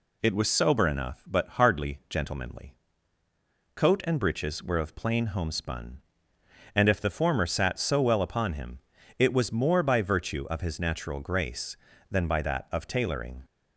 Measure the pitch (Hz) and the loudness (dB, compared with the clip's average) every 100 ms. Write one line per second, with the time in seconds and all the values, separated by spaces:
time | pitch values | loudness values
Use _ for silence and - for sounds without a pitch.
0 | _ _ 113 98 110 - 165 127 85 69 | _ _ 0 2 0 2 2 4 2 2
1 | 64 67 - 90 - - 123 76 71 69 | -4 -8 -2 -2 -2 4 4 4 -4 -6
2 | _ 78 71 69 62 - 67 _ _ _ | _ -4 -2 -6 -8 -12 -16 _ _ _
3 | _ _ _ _ _ _ _ - 151 196 | _ _ _ _ _ _ _ 0 2 2
4 | - 156 95 - 76 - - 85 78 - | 0 0 0 0 -6 -6 -2 -2 -2 -4
5 | 113 117 113 92 80 - - 60 58 64 | -2 0 0 -2 -4 -4 -8 -10 -10 -14
6 | _ _ _ _ _ - - 104 104 101 | _ _ _ _ _ -20 -2 4 4 4
7 | 104 - 170 139 85 - 92 - - 143 | 0 0 2 2 0 0 0 0 0 2
8 | 127 107 90 117 107 76 62 62 _ _ | 4 2 2 -2 -2 -4 -8 -12 _ _
9 | - - 127 127 117 113 139 180 143 123 | -20 2 4 4 0 0 2 2 4 2
10 | 95 95 - 73 69 80 87 76 85 82 | 2 0 0 -6 -4 -2 -2 -2 -2 -2
11 | - 71 69 92 69 - - - _ - | -4 -6 -2 -2 -2 -6 -12 -14 _ -20
12 | _ 95 85 80 73 67 - 85 - 123 | _ -2 2 0 0 -4 -4 -6 -2 -2
13 | 110 69 58 64 - _ _ | -2 -4 -6 -12 -16 _ _